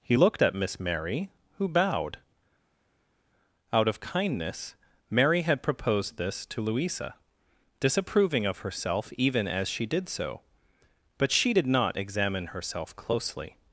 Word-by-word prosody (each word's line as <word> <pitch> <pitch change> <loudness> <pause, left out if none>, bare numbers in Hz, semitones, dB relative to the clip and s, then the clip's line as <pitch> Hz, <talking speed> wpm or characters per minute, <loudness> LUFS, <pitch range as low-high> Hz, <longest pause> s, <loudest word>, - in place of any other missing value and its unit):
He 120 - +3
looked 180 - +6
at - - +5
Miss 95 -1 -3
Mary, 90 - -3 0.3
who 195 -1 0
bowed. 180 +3 +1 1.5
Out 110 -1 +4
of 110 - 0
kindness, 180 - -3 0.3
Mary 145 - +5
had 155 -5 +1
proposed 100 -4 -1
this 90 +3 -4
to 115 - -6
Louisa, 125 +11 -2 0.6
disapproving 180 - +3
of 95 - -1
herself - - -4
even 125 -5 +2
as 95 0 -1
she 115 - -2
did 175 - -2
so. - - -5 0.8
But - - +2
she 245 - +5
did 190 - +4
not 130 -1 +2
examine 100 -2 -1
herself - - -7
closely. - - -4
125 Hz, 135 wpm, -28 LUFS, -, 1.5 s, looked